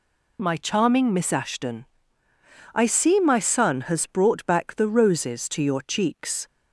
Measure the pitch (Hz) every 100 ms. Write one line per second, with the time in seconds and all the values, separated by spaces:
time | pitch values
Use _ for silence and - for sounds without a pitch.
0 | _ _ _ - 180 165 - 214 240 254
1 | 254 180 - 147 - - 127 113 127 _
2 | _ _ _ _ _ - - - 233 -
3 | 311 403 339 240 - - 208 131 131 165
4 | - 190 202 240 - 170 - - 214 226
5 | 220 170 127 120 - - 143 135 - -
6 | 170 - - - - _ _